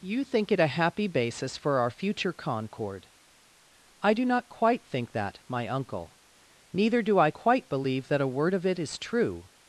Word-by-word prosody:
You 220 Hz, +9 st, -2 dB
think 230 Hz, -6 st, 0 dB
it 205 Hz, -, +4 dB
a 165 Hz, -, +8 dB
happy 165 Hz, +7 st, +1 dB
basis 125 Hz, -, -2 dB
for 145 Hz, -3 st, +1 dB
our 120 Hz, -1 st, +2 dB
future 195 Hz, -, -2 dB
concord. 110 Hz, -, -7 dB, 0.9 s
I 205 Hz, +2 st, +6 dB
do 250 Hz, +3 st, 0 dB
not 245 Hz, 0 st, +2 dB
quite 230 Hz, +1 st, +2 dB
think 120 Hz, -4 st, -6 dB
that, 100 Hz, -5 st, -4 dB
my 120 Hz, -2 st, -4 dB
uncle; 110 Hz, -9 st, -6 dB, 0.5 s
neither 230 Hz, +6 st, +3 dB
do 210 Hz, -3 st, +3 dB
I 155 Hz, -3 st, +7 dB
quite 235 Hz, -, +2 dB
believe 135 Hz, -2 st, -2 dB
that 145 Hz, -1 st, +2 dB
a 140 Hz, -, +2 dB
word 150 Hz, +8 st, +1 dB
of 190 Hz, -1 st, -1 dB
it 185 Hz, -2 st, 0 dB
is 145 Hz, -, -5 dB
true. 95 Hz, -, -2 dB
150 Hz, 185 wpm, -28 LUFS, -, 0.9 s, a